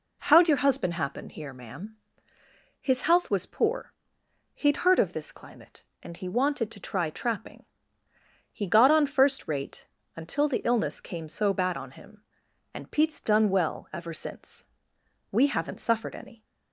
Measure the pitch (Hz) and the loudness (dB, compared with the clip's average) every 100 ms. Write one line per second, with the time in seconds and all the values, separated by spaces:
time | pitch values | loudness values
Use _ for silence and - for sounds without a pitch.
0 | _ _ - 320 339 294 269 - 175 170 | _ _ 4 6 6 4 2 2 -2 -2
1 | 143 - - - 147 131 117 131 214 _ | -4 -4 -10 -10 -10 -10 -12 -10 -10 _
2 | _ _ _ _ _ _ _ _ - 254 | _ _ _ _ _ _ _ _ 0 0
3 | - 349 - 190 - - 220 - - _ | 4 2 4 -2 -2 0 0 0 -8 _
4 | _ _ _ _ _ _ 285 285 370 359 | _ _ _ _ _ _ 0 2 2 4
5 | 180 156 - - 139 135 110 - _ _ | 2 -2 -6 -10 -16 -16 -16 -18 _ _
6 | 170 170 185 214 277 285 214 196 - 196 | -12 -8 -4 0 0 0 -4 -6 -6 -2
7 | 160 - 247 214 - - _ _ _ _ | -2 -2 -4 -4 -8 -18 _ _ _ _
8 | _ _ _ _ _ _ 190 214 262 311 | _ _ _ _ _ _ 2 6 6 4
9 | 285 - 269 - - 143 - - - _ | 2 4 2 2 -4 -4 -4 -10 -16 _
10 | _ - 165 - 294 277 233 240 156 - | _ -10 -6 0 0 0 0 0 0 -4
11 | - 170 160 - 208 190 185 143 131 135 | -6 -8 -6 -2 0 0 -2 -4 -8 -12
12 | - - _ _ _ _ _ - - - | -18 -20 _ _ _ _ _ -12 -6 0
13 | 302 - - 214 214 190 160 - - 165 | 0 0 2 4 4 2 0 -4 -10 -10
14 | - - - - - - - _ _ _ | -4 -4 -4 -8 -12 -14 -16 _ _ _
15 | _ _ _ 202 277 190 - - - 226 | _ _ _ 0 2 0 -4 -4 0 0
16 | - - - - _ _ _ | -2 -10 -14 -18 _ _ _